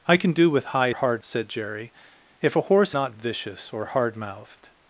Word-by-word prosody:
"I 175 Hz, +1 st, +8 dB
can 180 Hz, -1 st, +1 dB
do 170 Hz, +1 st, +6 dB
with 140 Hz, -4 st, 0 dB
high 130 Hz, -2 st, +1 dB
hard," 120 Hz, -2 st, -1 dB
said 115 Hz, 0 st, -2 dB
Jerry, 110 Hz, +1 st, -8 dB, 0.5 s
"if -, -, +1 dB
a -, -, +4 dB
horse 195 Hz, -6 st, +4 dB
not 135 Hz, -3 st, -1 dB
vicious 110 Hz, -3 st, -6 dB
or 110 Hz, -1 st, -6 dB
hard 120 Hz, -4 st, -1 dB
mouthed." 105 Hz, -1 st, -13 dB
120 Hz, 195 wpm, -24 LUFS, 110-140 Hz, 0.5 s, I